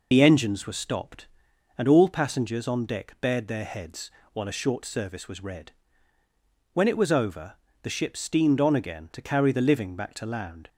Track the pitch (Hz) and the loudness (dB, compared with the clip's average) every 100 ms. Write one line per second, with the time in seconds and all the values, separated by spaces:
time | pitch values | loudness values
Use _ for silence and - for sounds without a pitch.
0 | _ 127 147 151 110 101 - - - 104 | _ 6 8 6 2 -6 -8 -10 -6 -8
1 | - - - _ _ _ _ - 120 156 | -8 -20 -20 _ _ _ _ -2 6 6
2 | 180 - 139 135 110 117 123 123 113 107 | 6 2 -2 -2 -4 -4 -4 -4 -4 -6
3 | - - 127 123 107 110 107 110 82 - | -8 -6 -4 -2 -4 -8 -8 -10 -12 -14
4 | - _ _ 110 101 - 135 120 - 123 | -16 _ _ -8 -6 -4 -4 -4 -6 -8
5 | 98 90 - 92 95 90 76 _ _ _ | -8 -10 -14 -12 -10 -12 -16 _ _ _
6 | _ _ _ _ _ _ _ 165 208 - | _ _ _ _ _ _ _ 0 0 2
7 | 180 151 107 80 85 - _ _ - - | 2 2 0 -6 -16 -20 _ _ -8 -6
8 | 160 - - 160 156 139 147 143 95 80 | -6 -6 -2 2 4 4 2 2 -2 -12
9 | 80 - - 143 139 127 127 143 95 90 | -14 -16 -4 2 2 2 2 2 -2 -8
10 | 104 - 110 117 92 82 - | -10 -10 -8 -8 -10 -14 -20